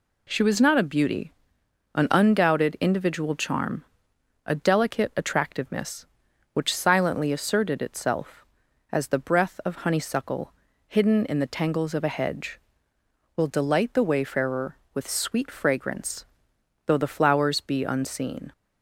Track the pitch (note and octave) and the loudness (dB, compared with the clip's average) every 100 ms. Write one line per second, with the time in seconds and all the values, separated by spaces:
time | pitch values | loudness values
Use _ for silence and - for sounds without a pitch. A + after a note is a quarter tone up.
0 | _ _ _ - G#3+ G#3 C#4 D4+ D#3+ D3 | _ _ _ 0 2 6 4 4 2 0
1 | D3 - - _ _ _ _ _ _ - | 0 -2 -6 _ _ _ _ _ _ -2
2 | C#3+ F3+ G#3+ G3+ E3+ D#3 D3+ - F3 F#3+ | 4 6 6 4 4 4 0 2 0 2
3 | F#3 E3 D#3 D3 - C#3+ C3+ - - _ | 0 -2 -4 -4 -4 -2 -2 -6 -10 _
4 | _ _ _ _ - D3+ - G3 A3+ - | _ _ _ _ -6 0 2 2 2 -2
5 | G#3+ - - D3+ D3 - C3 - - - | -2 -2 -2 -2 -2 -6 -6 -8 -10 -14
6 | - _ _ _ _ - - - F#3 F#3 | -20 _ _ _ _ -4 -2 0 4 4
7 | F3+ D3 D3 D3 - G#3 G3 C#3 B2+ - | 2 0 -2 -2 -2 -2 0 -4 -6 -4
8 | B2+ - - - _ _ _ _ _ D#3 | -2 -2 -6 -20 _ _ _ _ _ -4
9 | C#3+ C3+ - F3 F#3 - F3+ F3 F3 D#3+ | -2 -4 2 2 2 -2 -8 -4 0 0
10 | - C3+ - C3 - _ _ _ _ G#3+ | -2 -6 -4 -8 -8 _ _ _ _ 2
11 | G#3 A3 - D3 C3+ - D#3+ D#3+ D#3+ D#3 | 4 2 2 -2 -2 -2 -2 0 -2 -2
12 | D3+ - C3 - - - _ _ _ _ | -2 -2 -4 -4 -12 -14 _ _ _ _
13 | _ _ _ - D#3 D3+ C#3+ D3+ A#3 - | _ _ _ -4 -2 0 2 2 2 0
14 | G3 C#3+ C3+ C#3 C3 C3 C3 - _ C#3 | 2 0 0 -2 -2 -2 -6 -10 _ -8
15 | - - - A3+ C#4 - D#3 C3+ C3+ - | -6 -6 -2 -4 -4 -2 0 0 -4 -8
16 | - - - _ _ _ _ _ - D3 | -10 -12 -16 _ _ _ _ _ 0 0
17 | D3 - D3+ C#3+ D3 C#3+ - C#3 - C3 | 0 2 4 4 2 -2 -4 -4 -2 -2
18 | C3+ - C3 - - _ _ _ | -4 -6 -8 -8 -14 _ _ _